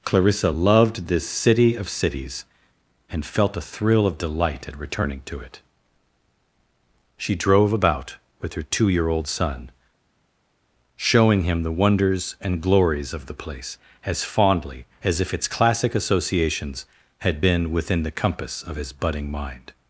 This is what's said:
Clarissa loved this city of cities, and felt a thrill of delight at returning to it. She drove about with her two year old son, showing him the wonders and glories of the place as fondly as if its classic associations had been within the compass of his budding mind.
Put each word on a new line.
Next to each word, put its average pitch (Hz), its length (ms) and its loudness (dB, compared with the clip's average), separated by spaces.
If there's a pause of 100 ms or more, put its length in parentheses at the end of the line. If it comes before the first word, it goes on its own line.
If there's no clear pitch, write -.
Clarissa 95 480 2
loved 98 580 4
this 85 220 0
city 117 460 4
of 101 140 -8
cities, 67 560 -6 (680)
and - 140 -4
felt - 320 0
a 87 40 -4
thrill 107 460 2
of 80 100 0
delight 78 500 -2
at 67 100 -12
returning 71 480 -4
to 69 140 -10
it. - 220 -16 (1600)
She - 180 -4
drove 101 380 4
about 82 440 0 (240)
with - 120 -6
her 82 100 -6
two 104 260 0
year 85 200 2
old 80 180 -2
son, 65 440 -4 (1300)
showing 110 480 4
him 85 200 0
the 80 140 -4
wonders 95 600 2
and 90 220 -2
glories 85 500 2
of 73 140 -8
the 73 80 -12
place - 440 -12 (260)
as 90 200 -4
fondly 80 600 0 (180)
as 87 160 0
if 92 140 -2
its - 140 -6
classic 117 480 0
associations 82 920 -2 (340)
had 80 240 0
been 87 300 2
within 82 320 0
the 78 100 -4
compass - 500 -4
of 82 140 -10
his 73 160 -8
budding 73 400 -4
mind. 69 400 -10 (180)